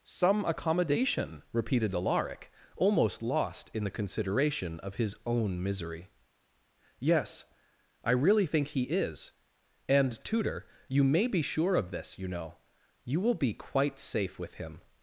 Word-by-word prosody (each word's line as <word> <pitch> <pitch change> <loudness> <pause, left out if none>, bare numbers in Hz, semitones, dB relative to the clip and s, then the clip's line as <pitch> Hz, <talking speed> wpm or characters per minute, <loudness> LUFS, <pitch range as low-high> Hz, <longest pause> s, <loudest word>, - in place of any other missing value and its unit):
'Some 200 +3 +2
accommodation!' 160 - 0
repeated 115 -3 +1
Alaric, 90 0 -1 0.2
almost - - +3
lost - - -1
in 110 - -2
the 100 - -2
consideration 100 - -1
of 100 +2 -8
his 105 -2 -1
own 110 -7 0
misery. 90 -2 -4 0.9
'Yes; - - +1 0.5
I - - +2
really 185 +11 +5
think 150 -3 0
he 135 -4 -1
is. - - -2 0.6
And, 135 -4 +3
Tudor, 225 -1 -2 0.2
you 140 +1 +4
may 160 - +4
be 185 -10 +1
sure 175 +6 +1
of 95 - +1
this, 90 - -4
you 95 -1 -6
know; 85 -2 -7 0.5
you 145 +8 0
will 235 +3 +3
be 125 - 0
quite 135 +3 -1
safe 100 -9 0
with - - -8
him. - - -10
125 Hz, 145 wpm, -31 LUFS, 95-155 Hz, 0.9 s, really